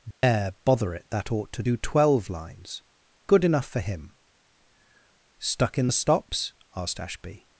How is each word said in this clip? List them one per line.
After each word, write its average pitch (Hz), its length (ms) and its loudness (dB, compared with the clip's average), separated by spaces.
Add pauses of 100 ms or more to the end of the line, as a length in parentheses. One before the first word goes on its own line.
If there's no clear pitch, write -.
There, 107 480 0 (120)
bother 113 280 4
it, 85 160 -10
that 107 220 -4
ought 107 220 -2
to 110 100 -6
do 120 160 2
twelve 147 520 2
lines. 90 540 -12 (440)
Good 190 160 6
enough 156 240 2
for 117 140 -4
him." 82 340 -8 (1200)
"Stuck - 400 -2
in 127 120 2
the 123 60 2
stops?" - 600 -2 (240)
asked 90 240 -8
Ashby. - 480 -14 (120)